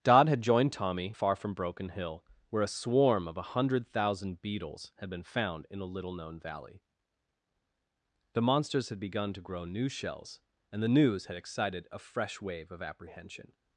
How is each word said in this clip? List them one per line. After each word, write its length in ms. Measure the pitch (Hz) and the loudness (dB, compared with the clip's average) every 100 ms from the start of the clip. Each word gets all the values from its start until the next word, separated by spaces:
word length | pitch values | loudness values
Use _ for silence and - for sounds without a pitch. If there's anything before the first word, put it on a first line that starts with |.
Dodd 260 | 127 127 156 | 10 8 8
had 120 | 135 | 4
joined 320 | 113 117 139 | 6 6 4
Tommy 400 | - 95 90 92 | 2 -2 0 -4
far 220 | 113 101 98 | 0 0 2
from 180 | 107 | -2
Broken 360 | 95 87 90 95 | -4 -4 -4 -8
Hill, 340 | 92 87 80 _ - _ | -6 -6 -8 _ -20 _
where 120 | 110 | -2
a 60 | 104 | -2
swarm 600 | - 120 127 139 104 85 | -2 2 4 6 4 0
of 80 | 85 | -8
a 60 | |
hundred 440 | 85 123 131 127 120 | -4 -2 0 0 -2
thousand 560 | 113 104 98 98 90 | -2 0 -2 -6 -6
beetles 480 | 104 104 80 - - _ | -6 -6 -8 -12 -16 _
had 120 | 95 | -10
been 140 | 87 | -10
found 440 | - 123 104 82 73 | -6 -4 -2 -6 -10
in 100 | 98 | -10
a 40 | |
little 280 | 92 95 90 | -8 -6 -6
known 280 | 90 80 82 | -8 -10 -12
valley. 420 | 80 76 57 - _ _ _ _ _ _ _ _ _ _ _ _ _ _ _ | -10 -12 -14 -20 _ _ _ _ _ _ _ _ _ _ _ _ _ _ _
The 100 | 117 | 0
monsters 460 | 120 143 143 139 120 | 4 4 2 -2 -2
had 100 | 101 | -8
begun 340 | 101 104 101 | -6 -4 -4
to 60 | 98 | -6
grow 240 | 87 90 | -8 -8
new 240 | 85 98 135 | -6 -4 -4
shells, 520 | - 90 73 - - _ _ _ | -4 -8 -8 -14 -20 _ _ _
and 100 | 104 | -2
the 60 | 113 | 4
news 380 | 135 139 98 - | 6 6 4 -6
had 100 | 87 | -10
excited 500 | - - 104 90 85 | -8 -4 -2 -4 -10
a 60 | 101 | -16
fresh 440 | - 123 104 - | -8 -6 -6 -6
wave 300 | 98 85 90 | -8 -8 -10
of 100 | 87 | -10
apprehension. 680 | 82 - 90 85 90 - - _ _ | -10 -12 -16 -16 -16 -18 -20 _ _